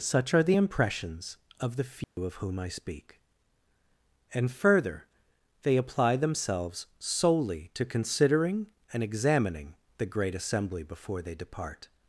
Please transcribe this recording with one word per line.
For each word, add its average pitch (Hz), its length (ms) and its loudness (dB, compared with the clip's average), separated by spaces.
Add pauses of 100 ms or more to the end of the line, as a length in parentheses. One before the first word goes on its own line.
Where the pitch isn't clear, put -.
Such 127 320 0
are 165 80 8
the 180 160 4
impressions 107 800 0 (240)
of 123 160 -4
the 135 80 -2
few - 400 -8
of 90 120 -6
whom 95 220 -6
I 92 120 -6
speak. - 500 -12 (1120)
And 123 160 0
further, 127 580 2 (560)
they 135 120 4
apply 127 400 2
themselves 104 720 -2 (140)
solely 123 760 0
to - 100 -2
considering 160 840 2 (260)
and 117 100 0
examining 107 720 0 (220)
the 113 80 -2
great 95 300 -2
assembly 92 480 -4
before 90 380 -8
they 82 140 -10
depart. 82 540 -12 (180)